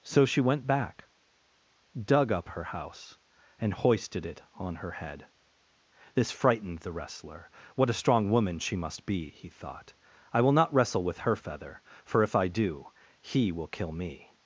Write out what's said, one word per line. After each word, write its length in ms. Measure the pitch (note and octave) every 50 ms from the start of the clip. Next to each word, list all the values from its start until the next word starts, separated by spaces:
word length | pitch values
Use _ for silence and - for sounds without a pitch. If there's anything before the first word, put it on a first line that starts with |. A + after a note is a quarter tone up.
So 240 | _ - - C#3+ C3+
she 160 | B2+ - D3
went 240 | B2+ B2+ C#3 D3+ B2
back, 400 | C3+ C3+ C#3 B2+ - - - - _ _ _ _ _ _ _ _ _ _ _ _ _ _ _ _ _ _ B2
dug 320 | G#2 - - D3 C#3 A2
up 180 | G#2 F2 - -
her 160 | - F2 E2
house, 520 | - - E2+ D2 D#2 - - - - - _ _ _ _ _ _ _ _ _
and 140 | A#2 G#2 F#2+
hoisted 520 | - - B2+ A#2 G#2+ - - - F#2 D#2+
it 160 | E2+ F2 - - _ _
on 220 | - F#2+ F2+ E2+
her 140 | D#2+ - F2
head. 360 | E2 - E2+ D2 D2 C#2+ - _ _ _ _ _ _ _ _ _ _ _ _ _ _ _ - - _
This 160 | C3 A#2 -
frightened 480 | - - - C3 A#2+ A2 G2+ F#2 E2+ D#2
the 120 | - F#2
wrestler. 580 | E2 E2 D2 - - - - D#2 D#2 D#2 - - _ - - - -
"What 140 | - C3 A#2+
a 40 | A2+
strong 360 | - - - B2 A2+ G#2 G2+
woman 300 | A2 A#2+ A2 F#2 E2+ D#2+
she 160 | - - -
must 300 | F#2 E2+ D#2 - - _
be!" 240 | - G2+ F2+ D#2+ C#2+
he 200 | - - - F2
thought. 440 | - - - D2+ - - - - _ _ _ _ - _ _ _ -
"I 80 | A#2+
will 100 | A#2+ C3+
not 220 | C#3 D3+ E3 - C#3+
wrestle 300 | C3 A#2+ - - G2+ F2+
with 160 | F2 E2+ -
her 160 | - A#2+ A2
feather; 460 | - - - D2+ C#2+ D#2 D2 D#2+ - _ - - - _
for 200 | - - A2+ G#2+
if 120 | G#2 -
I 120 | G#2 F#2
do, 440 | F#2 F2 A2 A2 F#2 D#2 C#2+ C2+ - _ _ - _ _ _
he 300 | _ - - C3+ A#2+ F#2+
will 160 | E2 E2 D#2+
kill 240 | - - - G2+ D#2+
me." 420 | D#2+ E2 F2+ E2 C#2 C2+ - _ _ _ _